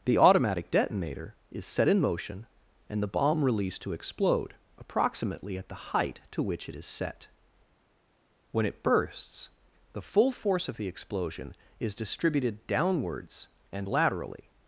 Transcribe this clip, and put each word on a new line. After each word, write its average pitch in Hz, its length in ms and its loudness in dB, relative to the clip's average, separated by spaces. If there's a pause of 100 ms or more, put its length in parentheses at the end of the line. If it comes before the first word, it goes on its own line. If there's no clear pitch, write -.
The 120 120 4
automatic 117 540 4
detonator 90 640 -2 (140)
is 101 160 -8
set 120 220 2
in 196 140 6
motion 95 460 -2 (420)
and 107 120 0
the 104 60 0
bomb 147 380 2
released 104 380 0
to 95 100 -4
explode 131 600 0 (220)
approximately - 800 -2
at 95 120 -8
the 95 60 -10
height - 460 -2 (100)
to - 100 -2
which 95 260 -2
it 78 80 -10
is 78 100 -10
set. - 440 -8 (1200)
When 110 140 2
it - 180 -4
bursts - 680 0 (440)
the 101 80 -6
full 240 300 4
force 190 380 -2
of 117 80 -8
the 107 100 -2
explosion 85 680 -4 (240)
is 110 160 -2
distributed 127 720 -2
downwards 113 840 -2 (220)
and 98 180 -4
laterally. 98 640 -2 (160)